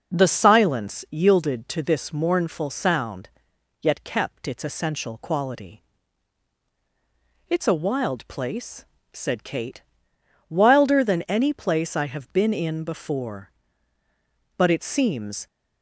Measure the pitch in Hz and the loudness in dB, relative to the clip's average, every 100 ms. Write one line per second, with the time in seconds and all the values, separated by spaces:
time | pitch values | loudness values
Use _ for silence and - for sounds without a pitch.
0 | _ 170 185 - 214 220 202 127 101 - | _ 2 2 6 6 8 6 0 -6 -12
1 | - 156 190 190 151 123 - 170 147 151 | -10 2 4 4 2 -4 -6 -6 -2 -2
2 | - 151 165 180 165 - 147 - 190 160 | -2 -4 0 0 -2 -6 -8 -2 0 0
3 | 117 92 - _ _ _ _ _ 156 147 | -4 -10 -16 _ _ _ _ _ -2 -2
4 | - 220 - _ - 123 147 - 160 156 | -4 -4 -4 _ -10 -6 -8 -4 -6 -4
5 | 120 113 - 151 135 120 95 104 _ _ | -8 -12 -4 -4 -4 -10 -14 -20 _ _
6 | _ _ _ _ _ _ _ _ _ _ | _ _ _ _ _ _ _ _ _ _
7 | _ _ _ _ _ 349 - 165 170 269 | _ _ _ _ _ -2 0 0 0 -2
8 | 214 123 - - 127 220 - - _ _ | -2 -4 -8 -6 -4 -6 -10 -18 _ _
9 | _ - - 120 - 135 117 - _ _ | _ -8 -4 -4 -6 -8 -8 -12 _ _
10 | _ _ _ _ _ 165 220 285 277 285 | _ _ _ _ _ 4 8 8 6 4
11 | 226 170 - 208 285 285 - 160 160 165 | 4 0 0 0 0 -2 0 0 0 -4
12 | 143 143 131 185 220 208 165 160 160 160 | -4 -6 -2 0 2 0 -4 -4 -6 -8
13 | - 139 120 101 98 _ _ _ _ _ | -4 -4 -4 -10 -14 _ _ _ _ _
14 | _ _ _ _ _ - 180 165 - - | _ _ _ _ _ 0 2 2 -2 0
15 | 254 131 104 104 - _ _ _ | 0 0 -6 -10 -14 _ _ _